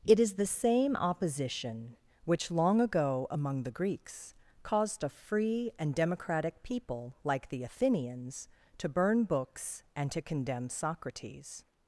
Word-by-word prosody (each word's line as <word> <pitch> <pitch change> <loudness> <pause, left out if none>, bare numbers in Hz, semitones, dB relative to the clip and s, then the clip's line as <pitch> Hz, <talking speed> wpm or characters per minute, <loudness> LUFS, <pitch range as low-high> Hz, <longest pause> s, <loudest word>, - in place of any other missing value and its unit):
It 220 0 +9
is 230 -3 +5
the 200 0 +1
same 250 +6 +4
opposition 135 - -2 0.3
which 170 -1 +2
long 175 +6 +5
ago 145 - +2
among 140 -3 -2
the 130 - -6
Greeks 180 - -5 0.3
caused 215 -3 +1
a 150 - 0
free 220 - -1
and 155 -3 -1
democratic 165 0 0
people 125 - -6
like 140 -3 0
the 130 -3 -6
Athenians 125 - -1 0.3
to 180 - -2
burn 195 - +4
books 130 -10 -3
and 145 -1 -1
to 165 - -2
condemn 135 -5 -3
Socrates. 155 -3 -6
165 Hz, 135 wpm, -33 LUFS, 130-210 Hz, 0.3 s, It